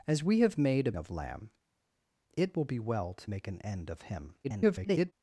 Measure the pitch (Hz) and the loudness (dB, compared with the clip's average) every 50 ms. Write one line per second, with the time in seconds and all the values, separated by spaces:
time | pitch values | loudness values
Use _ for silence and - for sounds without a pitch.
0 | - - 151 143 151 180 220 226 240 214 - 156 143 135 131 135 131 127 92 85 | 2 0 0 2 4 4 6 6 6 4 4 4 4 4 4 4 2 2 0 -2
1 | 78 - 92 82 73 64 64 - 107 107 _ _ _ _ _ _ _ _ _ _ | -6 -6 -6 -6 -6 -6 -8 -10 -12 -16 _ _ _ _ _ _ _ _ _ _
2 | _ _ _ _ _ _ _ - 180 190 - 165 147 127 131 120 110 113 117 107 | _ _ _ _ _ _ _ -2 -2 0 0 -2 -2 -2 -2 -4 -2 0 0 0
3 | 90 87 92 - - - 101 98 - 101 95 - - 104 101 92 82 80 82 - | 0 -2 -6 -8 -8 -6 -6 -6 -6 -8 -8 -6 -6 -6 -6 -4 -6 -8 -10 -10
4 | - - 101 80 73 76 - _ - 135 208 202 214 214 185 - 95 196 190 165 | -8 -8 -8 -8 -8 -12 -16 _ -6 -6 0 4 4 4 4 2 -2 0 2 2
5 | 180 180 _ _ | 0 -2 _ _